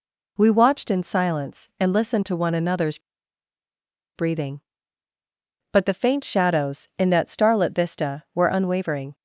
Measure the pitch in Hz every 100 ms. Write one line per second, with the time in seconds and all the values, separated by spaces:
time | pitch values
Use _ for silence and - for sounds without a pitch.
0 | _ _ _ - 220 214 240 285 - 190
1 | - 185 180 156 143 - - _ 185 196
2 | 226 214 196 175 170 165 170 180 156 -
3 | _ _ _ _ _ _ _ _ _ _
4 | _ - 165 156 139 143 _ _ _ _
5 | _ _ _ _ _ _ _ 202 185 190
6 | 240 277 - 202 180 165 139 139 - -
7 | 185 170 - - 214 226 175 - 175 -
8 | 147 143 _ 175 175 190 185 185 180 147
9 | 135 -